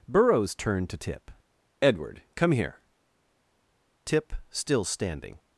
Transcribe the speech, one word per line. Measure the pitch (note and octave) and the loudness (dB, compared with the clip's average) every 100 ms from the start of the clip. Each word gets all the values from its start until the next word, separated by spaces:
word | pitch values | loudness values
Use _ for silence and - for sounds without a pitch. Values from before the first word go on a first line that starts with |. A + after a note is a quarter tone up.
| - | 2
Burrows | D3+ A#3+ D3+ G2 | 4 6 4 2
turned | - - F#2+ F2+ | -2 -2 -2 -2
to | |
Tip. | E2 - C#2 - - _ _ _ _ | -6 -8 -10 -14 -20 _ _ _ _
"Edward, | C#3+ F#2 D2 - _ | 2 2 -6 -12 _
come | - E3+ | 0 2
here." | C#3 D2 - _ _ _ _ _ _ _ _ _ _ _ _ | 2 0 -8 _ _ _ _ _ _ _ _ _ _ _ _
Tip | - D3+ - - - | -2 -2 -2 -10 -8
still | - - C3+ | -10 -2 -2
standing. | F2+ - G2 D2 G#1+ - _ | -2 -4 -6 -6 -12 -18 _